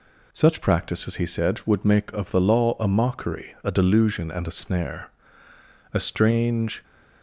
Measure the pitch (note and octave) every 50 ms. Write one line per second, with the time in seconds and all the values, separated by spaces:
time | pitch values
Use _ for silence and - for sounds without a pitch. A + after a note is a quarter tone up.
0 | _ _ _ _ _ _ _ - - D#3+ - - - - F2 E2+ - - F2+ -
1 | - - - - F2+ E2 - - E2+ F2 G#2+ - - A2+ G#2 F#2+ - G#2 G#2 G#2
2 | - - - G#2 F#2+ - - F#2 F#2 G2 A2 A#2+ A#2+ A#2 - - G#2+ G2 G2 G#2+
3 | A#2 C3 B2+ - - F2+ D#2+ D#2+ - - - - - G2+ F#2 G2+ F2+ F#2 G2+ A2+
4 | A2+ A2 G2+ - E2+ D#2+ - F2 E2+ F2 - - - - F#2+ F2+ E2+ C2+ D#2+ E2
5 | - - _ _ _ _ _ - - - - - - - - _ _ _ - G2
6 | - - - - A2 A2 A#2 A#2 A#2 A#2+ A#2 A#2 A2+ A2 - - _ _ _ _
7 | _ _ _ _